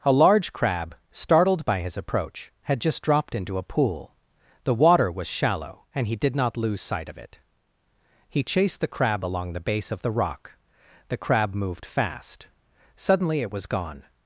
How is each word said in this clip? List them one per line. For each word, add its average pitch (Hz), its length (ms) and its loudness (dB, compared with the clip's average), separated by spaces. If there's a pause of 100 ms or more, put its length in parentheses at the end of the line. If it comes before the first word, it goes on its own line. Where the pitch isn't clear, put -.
A 139 80 4
large 175 400 6
crab, 87 440 -2 (160)
startled 175 520 4
by 95 180 0
his 90 140 -6
approach, - 560 -4 (120)
had 135 180 -2
just - 220 -2
dropped 147 320 0
into 95 240 -4
a 92 40 -6
pool. 95 520 -2 (480)
The 135 100 0
water 139 380 6
was 87 160 -6
shallow, 92 680 -4
and 127 140 -2
he 110 80 -2
did 127 200 0
not 127 220 0
lose 110 240 -2
sight 82 260 -4
of 64 120 -14
it. - 200 -20 (880)
He 143 160 -2
chased - 380 2
the 151 60 -2
crab 107 360 0
along 90 300 -4
the 85 60 -6
base 107 320 -2
of 104 100 -6
the 123 80 -2
rock; 104 440 -4 (560)
the 123 80 -4
crab 107 360 0
moved 98 320 -4
fast. - 640 -6 (480)
Suddenly 170 460 0
it 104 100 -6
was 101 140 -6
gone. 80 380 -6 (220)